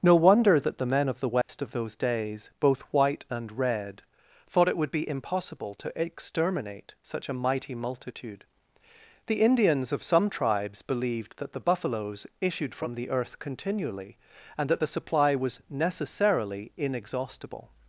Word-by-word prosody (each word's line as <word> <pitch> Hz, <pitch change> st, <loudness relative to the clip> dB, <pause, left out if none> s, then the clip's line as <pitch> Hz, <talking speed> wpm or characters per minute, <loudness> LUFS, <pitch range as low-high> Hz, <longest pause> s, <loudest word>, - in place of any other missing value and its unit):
No 175 Hz, -1 st, +10 dB
wonder 190 Hz, +1 st, +8 dB
that -, -, -3 dB
the 130 Hz, -, 0 dB
men 135 Hz, +2 st, +3 dB
of 130 Hz, -, -3 dB
the 130 Hz, -, -1 dB
West 125 Hz, +4 st, -1 dB
of 140 Hz, -, -5 dB
those 115 Hz, -3 st, -4 dB
days, 110 Hz, -3 st, -2 dB
both 135 Hz, -2 st, +4 dB
white 140 Hz, 0 st, +3 dB
and 120 Hz, -3 st, -5 dB
red, 110 Hz, -5 st, -2 dB, 0.5 s
thought 175 Hz, 0 st, +5 dB
it -, -, +2 dB
would 155 Hz, -3 st, 0 dB
be 155 Hz, +2 st, -2 dB
impossible 145 Hz, -, -4 dB
to -, -, -7 dB
exterminate 165 Hz, -, -3 dB
such -, -, -7 dB
a 135 Hz, -, -2 dB
mighty 130 Hz, +1 st, -1 dB
multitude. 120 Hz, -3 st, -8 dB, 0.8 s
The 220 Hz, -1 st, 0 dB
Indians 205 Hz, -, +5 dB
of -, -, -2 dB
some 180 Hz, +4 st, +4 dB
tribes 105 Hz, -, -1 dB
believed 120 Hz, -4 st, -3 dB
that 145 Hz, -, -8 dB
the -, -, -5 dB
buffaloes 110 Hz, -, -1 dB, 0.2 s
issued 165 Hz, -8 st, -1 dB
from 120 Hz, -, -6 dB
the 120 Hz, +1 st, -6 dB
earth 125 Hz, -2 st, -2 dB
continually, 140 Hz, -, -5 dB, 0.4 s
and -, -, -1 dB
that -, -, +2 dB
the -, -, +1 dB
supply 145 Hz, -2 st, +2 dB
was 130 Hz, -2 st, -2 dB
necessarily 140 Hz, -, 0 dB
inexhaustible. 130 Hz, -2 st, -5 dB
130 Hz, 160 wpm, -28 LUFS, 115-160 Hz, 0.8 s, No